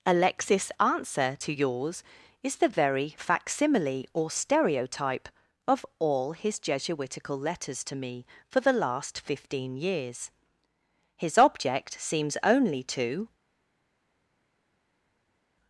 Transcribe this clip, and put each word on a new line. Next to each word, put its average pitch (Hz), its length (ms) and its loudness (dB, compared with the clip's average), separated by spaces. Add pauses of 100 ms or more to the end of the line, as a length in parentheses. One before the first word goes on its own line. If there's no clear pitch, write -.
'Alexis' 185 760 2
answer 175 600 0
to - 140 -6
yours 139 520 -2 (400)
is 269 140 -6
the 330 120 4
very 143 480 2
facsimile 170 960 0
or 160 180 -2
stereotype 143 960 0 (380)
of 262 200 0 (120)
all 143 340 0
his 208 260 -4
Jesuitical 143 800 -4
letters 143 440 -6
to - 120 -8
me 123 300 -8 (240)
for 262 100 0
the 262 140 4
last 143 480 -2
fifteen 131 560 -6
years. 143 560 -6 (840)
His - 220 0
object 143 640 4
seems 151 420 -2
only 196 400 4
to 139 460 -4 (2500)